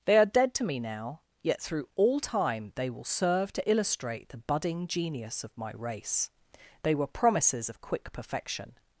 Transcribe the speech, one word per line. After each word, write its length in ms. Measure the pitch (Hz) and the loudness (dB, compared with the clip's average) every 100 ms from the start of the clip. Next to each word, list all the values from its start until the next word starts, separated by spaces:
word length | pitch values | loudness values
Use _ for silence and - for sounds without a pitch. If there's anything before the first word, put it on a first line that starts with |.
They 120 | - 214 | 6 6
are 80 | |
dead 280 | 208 247 262 | 6 4 4
to 80 | - | 0
me 160 | 220 131 | -2 -2
now; 420 | 117 107 113 151 _ _ | -4 -6 -8 -10 _ _
yet 180 | 160 - | -2 -2
through 260 | - 156 - | -2 -6 -4
all 240 | - 214 277 | 4 4 4
time 520 | - 220 156 113 107 | -2 0 0 0 -6
they 140 | 127 127 | -4 -4
will 140 | 120 | -4
serve 500 | - - 175 180 196 | -6 0 2 2 0
to 160 | - - | -2 2
illustrate 600 | 220 202 - 123 117 - | 2 2 -4 -6 -8 -10
the 80 | 117 | -12
budding 500 | - 147 175 170 175 | -2 0 0 -4 -4
genius 560 | 180 170 139 110 - | -2 -2 -4 -6 -8
of 80 | 110 | -10
my 160 | - 110 | -8 -8
race. 540 | 107 117 110 - - - _ _ - - _ | -6 -6 -6 -6 -4 -4 _ _ -20 -20 _
They 120 | 160 | 0
were 120 | 147 143 | 0 0
promises 640 | - 240 185 143 123 113 | 4 4 4 2 0 -8
of 120 | - | -10
quick 300 | - - - | -6 -6 -4
perfection. 640 | - - 135 - - 101 - _ _ | -12 -6 -6 -6 -10 -10 -18 _ _